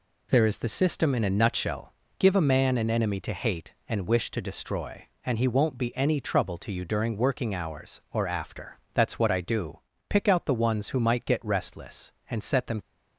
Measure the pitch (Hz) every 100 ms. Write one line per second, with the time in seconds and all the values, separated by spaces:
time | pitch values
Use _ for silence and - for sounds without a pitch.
0 | _ _ _ 127 110 - 117 - 180 -
1 | 151 127 104 98 113 - 92 69 - _
2 | _ _ 185 185 143 131 131 127 113 117
3 | 110 98 - - 117 87 - _ - 107
4 | 90 117 - - 98 - - 95 71 -
5 | - _ - 113 127 117 156 120 120 -
6 | 143 151 - 151 107 87 - 92 85 107
7 | 117 104 131 - 117 95 82 76 - -
8 | _ 113 95 87 80 - - - _ -
9 | 113 - 113 95 87 110 80 - _ _
10 | _ 202 - 180 - 120 113 110 - 131
11 | 113 120 - 120 104 98 - - 65 -
12 | - _ _ 113 - 135 - 110 - _
13 | _